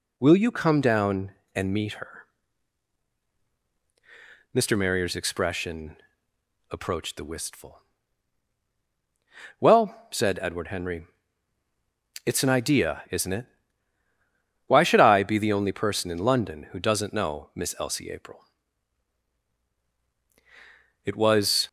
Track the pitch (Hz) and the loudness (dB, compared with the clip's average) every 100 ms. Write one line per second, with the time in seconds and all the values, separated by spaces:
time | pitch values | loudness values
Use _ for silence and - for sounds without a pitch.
0 | _ _ 131 190 156 - 165 151 127 110 | _ _ 6 6 4 0 2 2 2 2
1 | 101 98 95 _ _ - 95 101 104 - | 2 -2 -6 _ _ -6 -2 -4 -4 -10
2 | - - - _ _ _ _ _ _ _ | -16 -18 -20 _ _ _ _ _ _ _
3 | _ _ _ _ _ _ _ _ _ _ | _ _ _ _ _ _ _ _ _ _
4 | _ - - - _ 127 - 107 95 92 | _ -20 -20 -20 _ -4 0 0 0 0
5 | 90 95 - - 90 87 87 80 78 - | -2 -6 -6 -4 -4 -4 -10 -10 -14 -18
6 | _ _ _ _ _ _ _ - - 85 | _ _ _ _ _ _ _ -12 -6 -6
7 | - - 73 82 - - - - _ _ | -8 -14 -12 -10 -12 -14 -20 -20 _ _
8 | _ _ _ _ _ _ _ _ _ _ | _ _ _ _ _ _ _ _ _ _
9 | _ _ _ - - _ 135 226 214 - | _ _ _ -20 -20 _ 6 6 4 -8
10 | - - 107 95 92 85 80 95 90 85 | -12 -2 -2 -2 -6 -6 -8 -8 -6 -8
11 | 80 _ _ _ _ _ _ _ _ _ | -12 _ _ _ _ _ _ _ _ _
12 | _ - - - 131 131 120 139 82 71 | _ -6 -4 0 2 2 2 0 0 -4
13 | - 90 92 98 127 _ _ _ _ _ | -8 -8 -4 -6 -8 _ _ _ _ _
14 | _ _ _ _ _ _ _ 131 165 220 | _ _ _ _ _ _ _ 4 6 6
15 | 127 101 101 107 107 101 101 - 107 98 | 8 6 4 0 0 0 -2 -2 -4 -4
16 | 90 85 107 131 95 76 - 98 110 104 | -6 -4 0 0 -2 -10 -14 -6 -2 -2
17 | 104 107 87 76 - - 87 - 76 - | -2 -4 -4 -6 -12 -10 -8 -8 -8 -8
18 | 85 82 - - _ _ _ _ _ _ | -10 -14 -16 -20 _ _ _ _ _ _
19 | _ _ _ _ _ _ _ _ _ _ | _ _ _ _ _ _ _ _ _ _
20 | _ _ _ _ _ - - - _ _ | _ _ _ _ _ -20 -20 -20 _ _
21 | - 107 110 110 98 - - | -10 2 4 4 2 -2 -2